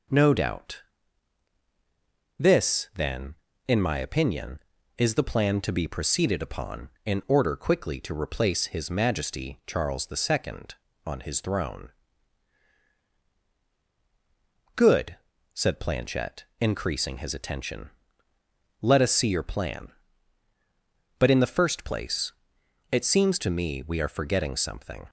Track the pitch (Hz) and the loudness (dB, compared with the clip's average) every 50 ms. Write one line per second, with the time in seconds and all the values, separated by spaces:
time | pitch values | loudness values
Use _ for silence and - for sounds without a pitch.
0 | _ _ 131 139 147 147 131 95 73 60 50 50 - - - - - _ _ _ | _ _ 4 6 8 8 6 6 2 0 -2 -6 -12 -16 -16 -18 -18 _ _ _
1 | _ _ _ _ _ _ _ _ _ _ _ _ _ _ _ _ _ _ _ _ | _ _ _ _ _ _ _ _ _ _ _ _ _ _ _ _ _ _ _ _
2 | _ _ _ _ _ _ _ - 135 190 185 120 - - - - - - _ - | _ _ _ _ _ _ _ 2 6 6 6 6 4 2 -2 -4 -6 -8 _ -2
3 | 78 69 65 64 67 71 76 _ _ _ _ _ _ - 127 110 92 82 76 69 | -2 -2 -2 -6 -8 -10 -12 _ _ _ _ _ _ 0 2 2 2 2 0 -2
4 | 65 - - 151 160 127 82 67 - 60 65 - _ _ _ _ _ _ _ - | -4 -2 0 0 0 0 0 -2 -6 -10 -12 -14 _ _ _ _ _ _ _ 0
5 | 123 117 110 - 131 - - 117 107 101 98 101 - - 92 85 82 - - - | 0 2 2 0 -2 0 0 2 2 2 2 0 -2 -2 -2 -2 -2 -2 -4 -4
6 | 78 - - - 175 127 92 73 78 - - - 113 - - 55 62 - _ _ | -2 -2 0 0 2 0 0 -2 -4 -8 -6 -8 -8 -8 -8 -10 -12 -14 _ _
7 | _ 110 98 98 - - 135 143 127 78 71 - - - 175 - - 80 69 65 | _ -4 -4 -4 0 2 2 2 2 2 -2 -4 0 -2 0 0 0 -6 -6 -6
8 | - - 80 76 76 - - - 120 98 85 - - - - 85 78 - 87 98 | -6 -8 -4 -4 -4 -6 -2 0 0 2 2 0 -4 -4 -6 -8 -6 -4 -2 0
9 | 110 123 107 82 73 - - 69 64 67 64 _ _ - - 87 76 71 67 65 | 0 0 0 -2 -6 -6 -8 -8 -10 -10 -12 _ _ -6 -2 -2 -2 0 -2 -4
10 | - - - - - - 156 151 - - 52 - - - - _ _ _ _ _ | -6 -6 -4 -6 -2 0 -2 -2 -2 -8 -10 -10 -14 -16 -20 _ _ _ _ _
11 | _ - 73 65 - 80 69 - - 92 95 95 80 64 50 50 50 - _ _ | _ -8 -8 -6 -6 -6 -6 -4 -2 -2 -2 -2 -2 -4 -6 -10 -14 -18 _ _
12 | _ _ _ _ _ _ _ _ _ _ _ _ _ _ _ _ _ _ _ _ | _ _ _ _ _ _ _ _ _ _ _ _ _ _ _ _ _ _ _ _
13 | _ _ _ _ _ _ _ _ _ _ _ _ _ _ _ _ _ _ _ _ | _ _ _ _ _ _ _ _ _ _ _ _ _ _ _ _ _ _ _ _
14 | _ _ _ _ _ _ _ _ _ _ _ _ _ _ _ - 233 220 135 73 | _ _ _ _ _ _ _ _ _ _ _ _ _ _ _ 6 8 8 8 6
15 | - - - _ _ _ _ _ _ _ _ - - 101 78 - - - 78 62 | 2 -4 -14 _ _ _ _ _ _ _ _ 0 0 0 0 0 -4 -4 -4 -4
16 | 58 - - 64 57 50 _ - - _ _ _ 117 110 101 - - 90 73 - | -6 -6 -6 -6 -6 -6 _ -16 -20 _ _ _ 0 0 0 0 -2 -2 -2 -2
17 | - - 65 65 76 69 65 - - - 71 67 - - - 53 50 - _ _ | -4 -6 -6 -8 -6 -8 -8 -8 -6 -6 -6 -6 -6 -8 -10 -10 -12 -16 _ _
18 | _ _ _ _ _ _ _ _ _ _ _ _ _ _ _ _ - 113 135 135 | _ _ _ _ _ _ _ _ _ _ _ _ _ _ _ _ 2 4 6 6
19 | 127 117 - - - 110 92 82 76 - - 107 92 71 - - - - _ _ | 6 4 2 2 2 2 0 0 -2 -2 -4 -4 -4 -4 -6 -8 -12 -16 _ _
20 | _ _ _ _ _ _ _ _ _ _ _ _ _ _ _ _ _ _ _ _ | _ _ _ _ _ _ _ _ _ _ _ _ _ _ _ _ _ _ _ _
21 | _ _ _ _ 127 127 135 131 123 - - - 175 160 - - - - - - | _ _ _ _ 4 6 6 4 4 2 2 0 2 2 0 -6 -6 -6 -6 -6
22 | - - - - - - _ _ _ _ _ _ _ _ _ _ _ _ - 123 | -4 -6 -6 -6 -6 -8 _ _ _ _ _ _ _ _ _ _ _ _ -2 0
23 | - - - 196 196 196 180 - - 98 87 85 87 80 71 67 67 78 85 80 | 0 2 4 4 4 4 2 0 0 -2 0 0 -2 -2 -4 -6 -4 -4 -2 -2
24 | 78 73 - - 78 73 92 95 80 71 64 - - - 52 - - - - 50 | -2 -2 -2 -6 -2 0 0 0 0 -2 -2 -4 -4 -4 -6 -12 -12 -14 -14 -14
25 | 50 - | -14 -16